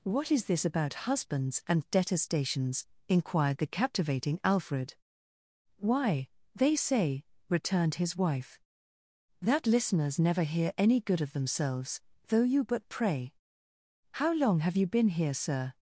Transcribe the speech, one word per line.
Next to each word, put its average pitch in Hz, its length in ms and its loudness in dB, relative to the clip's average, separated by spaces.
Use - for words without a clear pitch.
'What 254 280 -2
is 269 140 2
this 175 200 0
about 156 400 -2
husbands 139 600 -2
and 165 240 0
detestations?' 143 960 -2
inquired 156 500 2
the 156 100 -2
captivating 151 760 -2
Alfred. 151 520 -2
'Why, 208 520 0
they 302 200 4
say,' 165 480 0
returned 170 460 0
his 175 220 -2
wife, 151 420 -2
'that 233 260 0
listeners 180 500 2
never 170 260 2
hear 165 340 0
any 220 240 4
good 180 200 0
of 143 120 -4
themselves; 131 680 -4
though 226 160 2
you 262 200 2
but - 260 -4
pray 143 440 -2
how 320 200 -2
long 247 260 2
have 175 160 -2
you 196 120 2
been 226 220 2
here, 160 240 0
sir? 135 400 -4